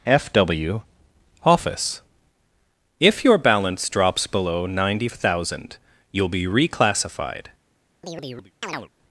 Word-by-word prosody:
F 140 +4 +2
W 85 +2 +1 0.6
office. - - +1 1.0
If 205 - +5
your 240 -6 +7
balance 100 - +1
drops 95 -3 +1
below 90 -3 -3
ninety 95 +5 -2
thousand, 85 -10 -3 0.3
you'll 95 -2 -2
be 90 0 -3
reclassified." 125 - 0
95 Hz, 85 wpm, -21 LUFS, 90-120 Hz, 1.0 s, your